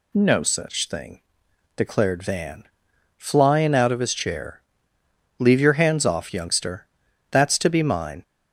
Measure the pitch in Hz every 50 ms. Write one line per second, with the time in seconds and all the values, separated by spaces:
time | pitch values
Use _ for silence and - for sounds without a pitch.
0 | _ _ _ 202 208 185 120 87 73 - - - - - - - - _ - 78
1 | 62 - - _ _ _ _ _ _ _ _ _ _ _ _ - 110 - - -
2 | 107 95 92 87 92 - 98 90 82 71 71 98 - _ _ _ _ _ _ _
3 | _ _ _ _ - - - 143 135 139 147 156 156 151 147 131 123 123 123 120
4 | 127 117 - - - 101 85 76 62 - - _ _ _ _ _ _ _ _ _
5 | _ _ _ _ _ _ _ _ 127 123 127 131 143 151 143 147 165 156 160 151
6 | - - 85 82 - - - 92 85 85 - - - 90 90 92 _ _ _ _
7 | _ _ _ _ _ _ - 135 143 - - - - 170 160 165 156 147 101 85
8 | 82 73 73 85 - _ _ _ _ _